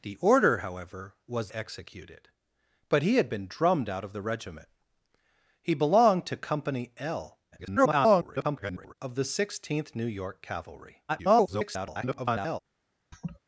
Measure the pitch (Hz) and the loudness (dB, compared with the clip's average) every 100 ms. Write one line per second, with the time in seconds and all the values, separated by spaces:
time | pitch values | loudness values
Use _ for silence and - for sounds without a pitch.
0 | 104 101 185 262 190 110 98 90 87 95 | -10 0 4 6 6 2 -2 -8 -10 -14
1 | 101 _ - 120 113 113 110 - 107 - | -14 _ -6 -6 -4 -8 -10 -14 -14 -16
2 | - - _ _ _ _ _ _ _ 147 | -18 -20 _ _ _ _ _ _ _ 2
3 | 165 254 113 110 95 - 170 175 104 95 | 4 2 0 -4 -8 0 2 2 0 -4
4 | 98 101 101 113 98 78 - _ _ _ | -6 -6 -6 -6 -8 -14 -18 _ _ _
5 | _ _ _ _ _ _ - 151 147 196 | _ _ _ _ _ _ -4 0 4 8
6 | 233 180 - 123 - 151 143 131 120 - | 8 6 -2 -8 -2 -2 -2 -4 -6 -8
7 | 143 139 - _ _ - - 196 262 - | -6 -6 -8 _ _ -14 -4 2 4 6
8 | 220 190 - - 151 147 101 90 - - | 6 4 2 -4 -2 -4 -6 -8 -12 -10
9 | 135 123 135 - 202 - - 151 151 117 | -6 -4 -2 0 -2 -4 -4 -4 -4 -4
10 | 117 98 95 - - 92 - 76 - - | -4 -4 -8 -10 -8 -8 -8 -16 -20 -20
11 | - 151 180 233 202 101 - - 98 95 | -6 -2 4 4 4 -2 -4 -6 -6 -6
12 | 123 - 120 113 104 131 _ _ _ _ | -4 -2 -2 0 -2 -6 _ _ _ _
13 | _ - - - | _ -16 -14 -14